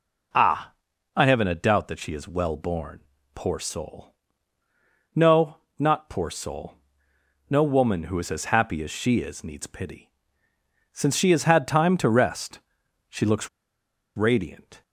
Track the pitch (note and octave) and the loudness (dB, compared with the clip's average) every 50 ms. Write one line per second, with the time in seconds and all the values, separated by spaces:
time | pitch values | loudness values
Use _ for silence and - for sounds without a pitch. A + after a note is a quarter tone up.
0 | _ _ _ _ _ _ - C#3+ A#2 F#2 D2+ - - - _ _ _ _ _ _ | _ _ _ _ _ _ 2 2 4 4 2 -2 -8 -16 _ _ _ _ _ _
1 | _ _ _ - C#3+ C3+ C3 A#2 G#2+ F#2 F2 E2 - A2 G#2 G2 E2 - E2 - | _ _ _ 2 4 4 4 4 2 0 -2 0 2 2 2 2 0 -4 -10 -10
2 | - - D#2 D2 - - E2 F2+ F2 E2 D#2 D2 - F2 F2 E2 D2 C#2+ - - | -8 -8 -8 -10 -10 -6 -4 -2 -2 -2 -4 -4 -4 -4 -4 -4 -6 -10 -16 -20
3 | _ _ _ _ _ _ _ - - F#2+ E2 D#2 - - - E2+ D#2 - - - | _ _ _ _ _ _ _ -6 -4 -4 -4 -4 -8 -10 -8 -10 -10 -12 -14 -20
4 | - _ _ _ _ _ _ _ _ _ _ _ _ _ _ _ _ _ _ _ | -20 _ _ _ _ _ _ _ _ _ _ _ _ _ _ _ _ _ _ _
5 | _ _ _ D#3 D#3+ E3 D#3+ D#3+ E3 D#3 - _ _ _ _ _ C#3+ D#3 D3+ - | _ _ _ 4 6 6 6 6 4 0 -4 _ _ _ _ _ 0 0 0 -2
6 | _ _ - G2 E2+ D2+ - - - D#2+ C#2 D2 - - _ _ _ _ _ _ | _ _ -6 -6 -6 -6 -8 -10 -10 -10 -10 -10 -12 -14 _ _ _ _ _ _
7 | _ _ _ _ _ _ _ _ _ _ C#3 C#3+ D#3 D3 C3+ C3+ B2+ A#2 G2 E2+ | _ _ _ _ _ _ _ _ _ _ 0 0 2 2 2 2 2 2 0 -2
8 | D#2 D#2+ F#2+ F2 E2+ - - D#2 - - - A2+ A2 - F2 D2+ D#2 D2+ - - | -4 -4 -4 -4 -4 -4 -6 -8 -2 0 2 2 2 0 -4 -6 -6 -8 -10 -4
9 | - B2+ B2 G2+ C#2+ D2+ D2+ - - - D2+ C#2+ - - - - F#2+ D#2+ - - | 0 0 0 0 -2 -4 -12 -12 -14 -14 -12 -12 -16 -16 -12 -12 -12 -12 -12 -20
10 | _ _ _ _ _ _ _ _ _ _ _ _ _ _ _ _ _ _ _ - | _ _ _ _ _ _ _ _ _ _ _ _ _ _ _ _ _ _ _ -2
11 | - C#3+ C3 - - F#3 F3 C#3+ - E3 E3 D#3+ C3+ - C3 D#3 D#3+ F3+ F#3 E3+ | -2 -2 0 2 4 4 4 4 4 4 4 4 4 2 0 2 2 2 2 2
12 | - B2 A2 B2 A#2+ D#2+ - - - - - - _ _ _ _ _ _ _ _ | 2 4 4 4 4 2 -2 -8 -12 -14 -16 -20 _ _ _ _ _ _ _ _
13 | _ _ - - A2+ G#2 G#2+ G#2 - - _ _ _ _ _ _ _ _ _ _ | _ _ -4 -2 0 0 0 0 -2 -12 _ _ _ _ _ _ _ _ _ _
14 | _ _ _ G2 G#2 A#2 B2 A2 F2 C#2+ D#2 - _ _ - - _ _ | _ _ _ -2 0 2 2 0 -2 -6 -14 -20 _ _ -20 -20 _ _